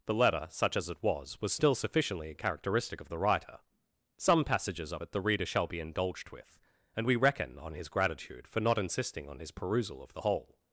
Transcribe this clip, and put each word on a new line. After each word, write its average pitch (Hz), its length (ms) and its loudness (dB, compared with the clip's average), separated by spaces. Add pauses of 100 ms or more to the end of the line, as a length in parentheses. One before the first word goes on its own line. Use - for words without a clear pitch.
The 110 100 -2
letter, 90 340 4
such - 260 0
as 87 140 -2
it 85 120 -8
was, 76 400 -2
was 101 120 -2
still 143 220 4
sufficiently 87 580 -2
characteristic 95 680 -2
of 76 80 -14
the 82 100 -4
writer. 95 400 2 (580)
Some 165 260 4
passages 85 500 -2
of 80 100 -6
it 82 120 -10
the 101 80 0
reader 101 260 2
shall 90 200 2
be 82 140 -6
indulged 87 500 -4
with, - 280 -18 (360)
and 117 120 -2
we 123 100 4
reckon 90 420 0
on 80 160 -8
his 87 140 -10
gratitude 87 580 -2
for - 140 -4
not 113 180 4
insisting 87 500 -4
on 69 100 -12
his 78 120 -10
perusal 92 520 -2
of - 100 -16
the 90 100 -10
whole. 95 380 -2 (160)